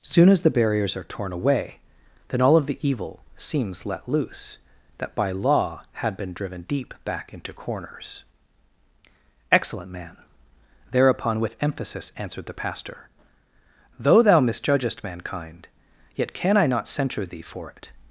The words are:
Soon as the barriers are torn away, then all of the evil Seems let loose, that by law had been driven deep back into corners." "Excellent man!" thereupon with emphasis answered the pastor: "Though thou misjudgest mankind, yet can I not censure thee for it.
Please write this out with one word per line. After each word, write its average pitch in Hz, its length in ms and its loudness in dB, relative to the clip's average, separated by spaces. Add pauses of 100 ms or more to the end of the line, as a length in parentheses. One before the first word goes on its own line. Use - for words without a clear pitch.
Soon 170 260 8
as 196 120 6
the - 80 4
barriers 107 460 2
are 92 80 -8
torn 95 280 -8
away, 98 480 -2 (500)
then 123 120 0
all 135 160 6
of 143 100 2
the 143 140 -4
evil 110 420 -4 (140)
Seems 107 500 -4
let 98 200 -6
loose, - 520 -4 (400)
that - 160 -8
by 101 160 0
law 95 500 0 (120)
had 107 220 -4
been 95 160 -8
driven 90 300 -8
deep 135 320 -6 (120)
back 85 280 -8
into 90 200 -14
corners." - 720 -10 (1300)
"Excellent 92 400 0
man!" 87 240 -12 (760)
thereupon 123 480 4
with 110 220 0
emphasis 147 560 -4
answered 95 300 -8
the - 120 -12
pastor: - 480 -8 (920)
"Though 151 240 6
thou 185 200 6
misjudgest 123 640 0
mankind, 85 640 -10 (460)
yet - 180 -2
can 202 240 2
I 185 80 6
not 123 220 0
censure 127 400 -2
thee 82 160 -12
for 82 260 -12
it. - 220 -20 (200)